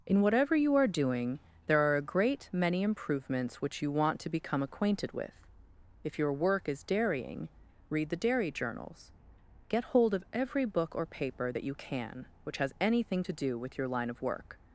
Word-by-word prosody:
In 195 +1 +6
whatever 250 +10 +5
you 295 -2 +5
are 275 -1 +7
doing, 130 - 0 0.3
there 150 - +6
are 150 0 +5
a 145 - +2
great 200 - +1
many 180 0 +2
improvements 135 - -2
which 140 +1 -4
you 145 -1 0
want 155 +1 +2
to - - -6
become 155 -4 -1
acquainted 205 +8 -1
with. - - -9 0.6
If 155 - -6
your 150 -2 +2
work 180 +3 +1
is 140 -1 -5
dairying, 190 - -1 0.4
read 155 0 0
the 170 - -2
dairy 240 +8 +2
journals. - - -7 0.6
Get 230 +3 -1
hold 235 -4 +6
of 190 -1 -2
every 265 +3 0
book 170 -8 -1
or - - 0
paper 130 -5 -4
that 120 - -5
you 140 - -4
can 130 -3 -7 0.2
which 150 - -6
has 135 -1 0
anything 200 -2 +2
to 185 - -5
do 135 -7 -2
with 130 +4 -9
your 135 -1 -1
line 120 -1 -2
of 120 - -10
work. - - -5
155 Hz, 190 wpm, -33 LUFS, 140-205 Hz, 0.6 s, are